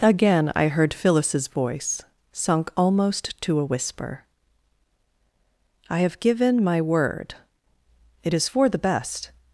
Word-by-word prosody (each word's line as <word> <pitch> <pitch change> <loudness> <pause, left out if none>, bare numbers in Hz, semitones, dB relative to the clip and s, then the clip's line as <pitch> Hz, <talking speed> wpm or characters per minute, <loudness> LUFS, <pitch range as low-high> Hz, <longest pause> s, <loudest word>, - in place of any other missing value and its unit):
Again 190 -8 +5
I - - +3
heard 155 0 +1
Phyllis's 150 -6 +2
voice, 130 -3 -3 0.3
sunk 160 0 -1
almost 195 +2 +1
to 160 -5 0
a 145 - -1
whisper: 125 -2 -5 1.7
"I 165 - -2
have 180 -2 0
given 235 0 +3
my 170 -2 +1
word; 160 -5 -1 0.9
it 170 - -2
is 160 -2 +2
for 265 0 +3
the - - -2
best." 185 - -3
170 Hz, 125 wpm, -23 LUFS, 155-200 Hz, 1.7 s, Again